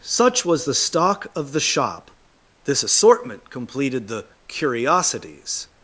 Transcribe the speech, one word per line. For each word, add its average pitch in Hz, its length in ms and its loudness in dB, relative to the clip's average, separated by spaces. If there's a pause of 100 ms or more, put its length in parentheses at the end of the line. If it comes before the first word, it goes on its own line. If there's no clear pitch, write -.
Such - 420 2
was 165 220 0
the 135 100 -2
stock 180 640 0
of 143 160 -8
the 151 80 0
shop; 107 500 -2 (540)
this 143 180 0
assortment 127 680 2
completed 127 580 -4
the 110 180 -8 (220)
"curiosities." 123 1200 -2 (160)